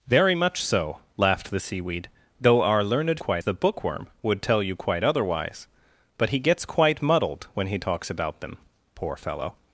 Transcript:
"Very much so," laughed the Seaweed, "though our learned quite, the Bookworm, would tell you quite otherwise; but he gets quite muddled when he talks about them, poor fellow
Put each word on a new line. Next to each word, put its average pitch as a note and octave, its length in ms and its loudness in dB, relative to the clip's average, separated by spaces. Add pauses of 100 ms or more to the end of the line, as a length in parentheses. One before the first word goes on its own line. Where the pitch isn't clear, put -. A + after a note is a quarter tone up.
"Very F3 280 4
much F3 280 0
so," D#2+ 360 -2 (180)
laughed F#2+ 340 2
the G2 80 -2
Seaweed, F2 500 -8 (300)
"though A#2+ 240 6
our G#2 200 2
learned D3+ 360 -2
quite, F2+ 260 -2
the G2 160 -2
Bookworm, - 540 -2 (140)
would G#2 200 0
tell A2 200 2
you F#2+ 140 -4
quite F2 260 -2
otherwise; G2 640 -2 (520)
but A2+ 120 0
he C#3 80 0
gets D3+ 280 2
quite D#3 340 2
muddled D3 540 0
when F#2+ 140 -2
he F#2+ 100 -2
talks F2 320 -4
about D#2+ 300 -4
them, - 180 -10 (360)
poor D#2+ 220 -6
fellow D2 380 -8 (200)